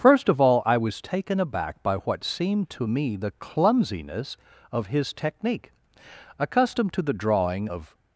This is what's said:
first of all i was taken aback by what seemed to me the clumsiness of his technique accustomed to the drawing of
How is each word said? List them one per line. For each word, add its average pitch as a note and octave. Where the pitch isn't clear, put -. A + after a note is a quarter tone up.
first C4+
of C3
all B2+
i A#2+
was A2
taken F#3+
aback F#2+
by G2
what F#2+
seemed G3
to A#2+
me A#2
the G2+
clumsiness C#3
of A#2
his C#3
technique -
accustomed A#3
to -
the D3
drawing G2
of F2